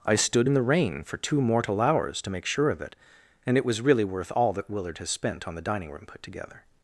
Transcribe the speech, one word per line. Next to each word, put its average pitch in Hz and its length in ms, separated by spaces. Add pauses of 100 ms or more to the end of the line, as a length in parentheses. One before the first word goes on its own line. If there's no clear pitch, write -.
I 107 120
stood 120 340
in 143 60
the 135 80
rain 117 420
for - 140
two 143 240
mortal 113 400
hours 127 400
to - 80
make 92 160
sure 143 240
of 82 100
it, 73 160 (500)
and 123 120
it 123 80
was 113 160
really 123 240
worth 92 260
all 117 220
that 98 160
Willard 90 300
has 85 100
spent - 360
on 82 100
the 82 60
dining 90 280
room 73 160
put - 160
together. - 420 (200)